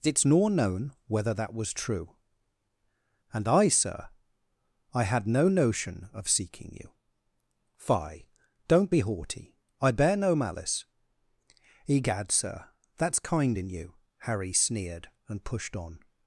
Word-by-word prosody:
(It's 155 -3 +4
nor 170 +9 +6
known 135 - -1
whether 110 +1 -1
that 110 +1 -6
was 110 -4 -4
true.) - - -6 1.2
"And 110 0 -5
I, 195 - +6
sir 170 - +2 0.8
I 125 - +1
had 115 0 -1
no 130 +10 +4
notion 110 - 0
of - - -13
seeking - - 0
you." - - -19 0.8
"Fie, - - -3 0.4
don't 175 +4 +5
be 175 -4 +3
haughty. 110 -4 -8 0.2
I 135 -1 +5
bear 145 - +3
no 190 -5 +2
malice." 115 -11 -3 1.0
"Egad, 120 -9 -1
sir, - - 0 0.3
that's 165 +2 +1
kind 135 - 0
in 95 0 -7
you," 90 -1 -12 0.3
Harry 95 -5 -4
sneered 90 -6 +1 0.2
and 100 -3 -10
pushed - - -8
on. 85 -1 -12
115 Hz, 135 wpm, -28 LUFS, 95-155 Hz, 1.2 s, nor